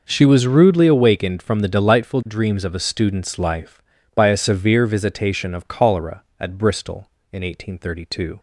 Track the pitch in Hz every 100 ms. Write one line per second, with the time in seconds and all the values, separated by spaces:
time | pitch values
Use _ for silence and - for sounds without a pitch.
0 | - - 143 139 127 139 190 170 165 139
1 | 120 104 95 92 - 107 101 101 101 117
2 | 110 135 113 107 110 98 92 90 - -
3 | 107 95 87 - 87 82 - _ _ _
4 | _ - 104 101 - 98 101 117 117 107
5 | 98 - 101 95 92 90 - - 120 92
6 | 80 - _ _ 92 95 107 - - 98
7 | 98 _ _ 98 90 85 - 90 90 85
8 | 82 - 85 90